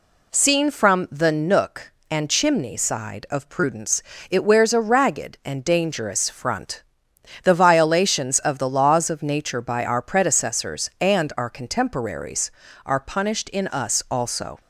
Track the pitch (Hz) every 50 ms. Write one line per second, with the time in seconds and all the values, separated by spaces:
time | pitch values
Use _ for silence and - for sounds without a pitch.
0 | _ _ _ _ _ _ - - - 277 285 277 294 294 - - - 202 185 185
1 | 180 - 147 143 165 160 156 151 151 170 196 156 95 - _ - - - _ _
2 | _ _ 156 156 151 143 - - - 302 294 214 135 110 - - - - 131 110
3 | 107 107 104 104 - _ - 139 - _ - - - 135 - 110 107 - - -
4 | - - - - - - 180 185 151 202 214 226 220 214 226 214 220 208 240 262
5 | 277 233 151 - 69 - - _ _ - 139 135 127 170 170 170 165 160 143 -
6 | 110 101 98 - - - - - - 131 110 92 - - - - _ _ _ _
7 | _ _ _ _ _ - - - _ 185 180 165 185 175 170 165 160 156 165 170
8 | 196 190 - - 135 127 139 - - 151 139 135 135 131 131 135 135 143 156 170
9 | 165 - 165 147 160 147 147 147 - - - 123 120 123 120 120 113 - 120 123
10 | - - - 190 190 160 131 - - 113 - - - 98 78 76 - - _ _
11 | 175 190 208 190 156 139 - - 123 117 - - 123 - - 233 254 254 - 135
12 | 117 104 85 71 73 67 - - - - - _ - - - - _ - 139 135
13 | _ - - 196 196 214 220 - - - - 196 196 - - 139 120 101 - -
14 | - - 127 127 123 117 - - - - - - _